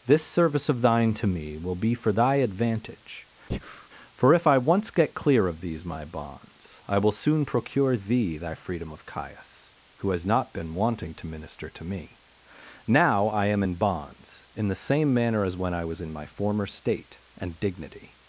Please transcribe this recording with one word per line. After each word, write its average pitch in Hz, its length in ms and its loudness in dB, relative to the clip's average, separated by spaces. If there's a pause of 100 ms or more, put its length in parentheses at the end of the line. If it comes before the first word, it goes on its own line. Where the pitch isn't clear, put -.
this 151 180 6
service 147 440 2
of 123 140 0
thine 117 320 4
to 107 140 0
me 78 320 -4
will 90 160 -4
be 110 180 0
for 117 180 0
thy 120 240 4
advantage; 113 920 -2 (840)
for 135 220 6
if 170 100 0
I 143 120 6
once 170 340 2
get 156 240 0
clear 120 320 4
of 82 140 -4
these 85 240 -6
my 78 200 -8
bonds, 73 800 -14
I 101 140 0
will 104 140 4
soon 151 320 0
procure 131 500 0
thee 101 420 0
thy 80 180 -6
freedom 82 360 -8
of 76 140 -16
Caius - 640 -14 (280)
who 98 140 -2
has 87 160 -2
not 120 260 2
been 80 200 -8
wanting 101 420 -2
to - 120 -12
minister 78 420 -10
to - 160 -14
me 87 340 -8 (680)
now 113 400 4
I 104 160 0
am 104 180 2
in 92 160 0
bonds, 85 800 -4
in 104 140 -2
the 95 140 -2
same 143 300 2
manner 117 320 2
as 90 140 -2
when 90 160 -2
I 87 100 -2
was 82 160 -6
in 82 100 -8
my 78 140 -8
former 101 420 -2
state - 540 -6 (160)
and 87 240 -8
dignity." 92 560 -8 (120)